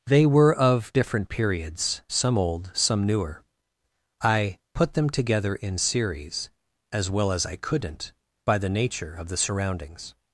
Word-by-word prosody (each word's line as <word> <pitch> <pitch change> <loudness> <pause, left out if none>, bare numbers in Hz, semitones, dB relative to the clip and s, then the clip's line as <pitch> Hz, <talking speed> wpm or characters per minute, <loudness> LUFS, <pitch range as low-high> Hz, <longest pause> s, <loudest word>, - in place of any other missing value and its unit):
They 145 +2 +7
were 150 +1 +7
of 125 -6 +3
different 115 -6 0
periods, 85 -7 -2
some 125 -1 +2
old, 90 0 -2
some 105 -1 +3
newer. 100 -7 -2 0.8
I 105 -5 +2 0.2
put 170 - +1
them 155 -2 +1
together 110 -7 0
in 95 -2 -7
series, 90 - -1 0.4
as 100 -3 -2
well 100 0 0
as 90 -3 0
I - - -8
couldn't, - - -5 0.3
by 105 - +3
the 100 -1 -3
nature 105 -5 -2
of 85 0 -12
the 90 - -6
surroundings. 95 -5 -3
100 Hz, 150 wpm, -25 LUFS, 90-120 Hz, 0.8 s, They